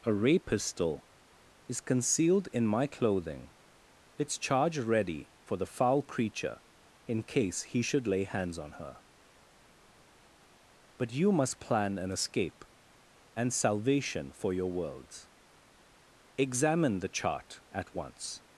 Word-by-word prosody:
A 115 - +2
ray 120 - +5
pistol 110 - -2 0.6
is 125 0 -3
concealed 160 +9 +4
in 120 -1 +2
my 110 +7 +2
clothing, 85 - -1 0.7
its 150 -1 -2
charge 145 +3 +2
ready 110 - 0
for - - -4
the - - -2
foul 130 +2 +3
creature 115 -7 -4 0.4
in 110 -2 -2
case 90 -4 0
he 125 - -1
should 120 0 +1
lay 95 0 +2
hands 90 -4 -4
on 75 -3 -10
her. - - -14 1.9
But 125 -2 -4
you 190 +10 +4
must 135 -6 +2
plan 100 -2 0
an 95 +2 -5
escape, 95 - -2 0.7
and 120 +2 0
salvation 105 - +1
for 90 - -2
your 90 0 -2
worlds. 90 0 -8 1.1
Examine 135 - +3
the 95 - -4
chart - - -3
at - - -7
once." - - -8
115 Hz, 125 wpm, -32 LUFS, 95-135 Hz, 1.9 s, ray